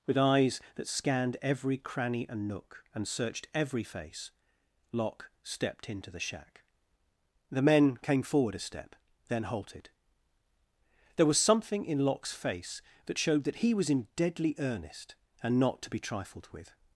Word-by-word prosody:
With 135 - +2
eyes 135 -2 +5 0.2
that - - -8
scanned 125 -3 0
every 135 -1 0
cranny 120 -2 -3
and 105 -4 -5
nook 100 -4 -10
and 105 -3 -5
searched 115 +3 -3
every 140 -7 -1
face, 85 -7 -10 0.6
Locke 115 -3 -4
stepped - - -5
into 100 -3 -9
the - - -13
shack. - - -7 0.9
The 135 - 0
men 145 -3 +7
came 135 0 +1
forward 125 -10 +2
a - - -8
step, - - -9 0.3
then 115 -2 -2
halted. 110 -3 -8 1.3
There 165 - +8
was 150 -1 +5
something 215 +1 +5
in 150 -3 -1
Locke's 140 -1 0
face 90 -1 -5 0.2
that - - -6
showed 150 -3 +3
that 145 - -3
he 230 0 +3
was 190 -7 +1
in 135 -7 +2
deadly 170 -3 0
earnest 120 - -6 0.3
and 120 +2 +3
not 130 -1 +2
to - - -8
be - - -4
trifled - - -8
with. - - -16
135 Hz, 160 wpm, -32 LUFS, 115-150 Hz, 1.3 s, There